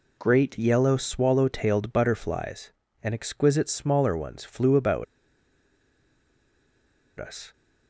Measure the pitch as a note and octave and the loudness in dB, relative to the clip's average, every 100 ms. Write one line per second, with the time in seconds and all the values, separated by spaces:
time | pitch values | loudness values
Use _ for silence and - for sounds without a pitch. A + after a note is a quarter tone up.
0 | _ _ A2+ B2+ C#3 - A2+ A#2+ C3+ C3+ | _ _ 2 4 2 0 2 2 2 0
1 | - - B2+ C3 C3 - A2 G#2 A2 A#2+ | -2 -2 2 2 2 0 0 0 0 0
2 | A#2+ A2 - E2 - - - _ _ _ | 0 -2 -4 -6 -6 -12 -20 _ _ _
3 | A2 A2+ - - D3 C#3+ - - D3 C#3+ | -8 -6 -10 0 2 2 -2 -4 0 0
4 | C3 E2 C#2 - - - B2+ C#3 A#2 C#2 | 2 -2 -6 -12 -18 0 4 4 2 -2
5 | A1 _ _ _ _ _ _ _ _ _ | -6 _ _ _ _ _ _ _ _ _
6 | _ _ _ _ _ _ _ _ _ _ | _ _ _ _ _ _ _ _ _ _
7 | _ - - - - _ _ _ | _ -16 -16 -16 -20 _ _ _